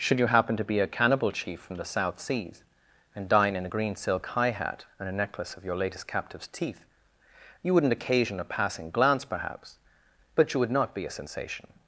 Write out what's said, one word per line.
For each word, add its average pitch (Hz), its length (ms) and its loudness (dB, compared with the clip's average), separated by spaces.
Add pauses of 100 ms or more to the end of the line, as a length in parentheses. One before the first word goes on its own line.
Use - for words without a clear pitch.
Should - 160 2
you 123 80 4
happen 117 320 4
to 110 60 -2
be 104 160 0
a 98 80 4
cannibal 123 440 2
chief 87 280 -8
from - 180 -12
the 87 80 -6
South 92 340 -4
Seas, 107 440 -8 (520)
and 98 140 -8
dine 101 260 6
in 92 120 -4
a - 20 -6
green 107 300 -2
silk 92 300 -2
high 120 260 0
hat - 320 -6 (160)
and 95 80 -6
a 92 40 -6
necklace 98 440 -6
of 87 80 -18
your 90 100 -2
latest 92 320 -4
captive's - 400 -8
teeth, - 380 -8 (800)
you 185 100 4
wouldn't 147 160 6
occasion 117 480 2
a 85 60 -4
passing 90 460 -4
glance 135 340 4
perhaps, - 500 -8 (600)
but 156 180 4
you 135 60 2
would 117 100 2
not 131 240 0
be 92 100 -4
a 73 60 -6
sensation. - 560 -10 (200)